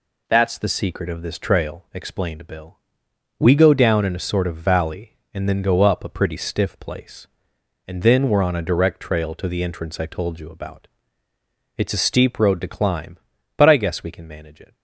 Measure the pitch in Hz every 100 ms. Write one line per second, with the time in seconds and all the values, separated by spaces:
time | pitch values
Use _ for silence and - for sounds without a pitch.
0 | _ _ _ 113 113 - 104 - 98 -
1 | 87 82 85 - - 95 76 82 _ 92
2 | - - 85 78 80 78 78 _ _ _
3 | _ _ _ _ 117 143 160 135 117 107
4 | 101 87 - 101 87 82 80 92 82 80
5 | 113 _ _ 98 98 98 98 92 101 92
6 | - - 92 80 - - 98 _ - 90
7 | - - - _ _ _ _ _ - 92
8 | 107 127 135 101 92 87 85 87 92 -
9 | - 87 80 80 92 87 87 85 82 -
10 | 82 - 87 82 78 80 76 78 _ _
11 | _ _ _ _ _ _ _ - 104 98
12 | - 127 127 - 104 92 90 - 101 82
13 | 82 85 _ _ _ - 147 143 101 -
14 | 87 - 82 78 78 76 - _